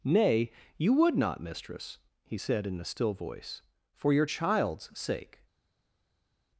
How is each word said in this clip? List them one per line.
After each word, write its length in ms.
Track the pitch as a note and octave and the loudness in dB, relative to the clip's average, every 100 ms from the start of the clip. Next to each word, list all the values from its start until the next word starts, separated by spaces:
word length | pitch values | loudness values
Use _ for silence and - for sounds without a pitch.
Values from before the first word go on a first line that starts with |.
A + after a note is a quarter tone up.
"Nay, 480 | B2+ F#3+ G3+ A2+ A#2 - - _ | 4 4 6 4 0 -6 -20 _
you 160 | E3+ | 2
would 240 | C4+ E4+ A#3+ | 4 4 4
not, 240 | G#2 - | 0 -2
Mistress," 580 | E2+ - - - - - _ _ | -8 -10 -10 -12 -12 -16 _ _
he 140 | _ | _
said, 300 | G#2+ - A2 | -8 -2 -2
in 140 | G2+ F2+ | -2 -6
a 60 | |
still 280 | E2+ - A#2 | -8 -2 -2
voice, 480 | G2 E2 G1+ - - _ _ _ | -2 -8 -8 -12 -16 _ _ _
"for 200 | _ C#3+ | _ 2
your 120 | C#3+ | 2
child's 760 | D3+ - E3+ G#3 G#2+ D#2+ - - | 2 -2 -2 0 0 -4 -12 -10
sake." 420 | - G2 - - _ _ _ _ _ _ _ _ _ _ _ | -6 -6 -6 -20 _ _ _ _ _ _ _ _ _ _ _